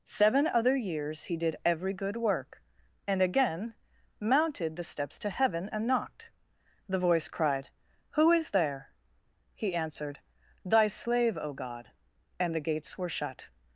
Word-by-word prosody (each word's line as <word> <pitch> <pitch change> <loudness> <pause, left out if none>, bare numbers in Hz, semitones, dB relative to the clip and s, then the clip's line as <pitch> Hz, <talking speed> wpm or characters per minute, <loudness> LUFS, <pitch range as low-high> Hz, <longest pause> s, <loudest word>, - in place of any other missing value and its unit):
Seven 265 +8 +3
other 250 -2 +3
years 155 - -3
he 170 - -3
did 165 -1 -2
every 175 +3 +1
good 200 +3 -4
work, 220 -6 -2 0.5
and 195 -1 0
again 215 +2 +1 0.4
mounted 225 - +1
the 175 - -5
steps 145 -3 -1
to 205 - -1
heaven 195 -5 0
and 215 +1 -2
knocked. 255 +1 -2 0.6
The 190 - 0
voice 175 -3 +3
cried, 140 -4 -1 0.4
"Who 315 +2 +5
is 335 -2 +3
there?" 150 -8 0 0.6
He 200 -6 -3
answered, 150 -3 -1 0.5
"Thy 220 +3 +5
slave, 235 0 +2
O 150 -2 -5
God;" 120 -3 -9 0.5
and 175 -2 0
the 160 -1 -3
gates 155 -2 0
were 180 -2 -3
shut. - - -1
185 Hz, 150 wpm, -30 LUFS, 160-225 Hz, 0.6 s, Who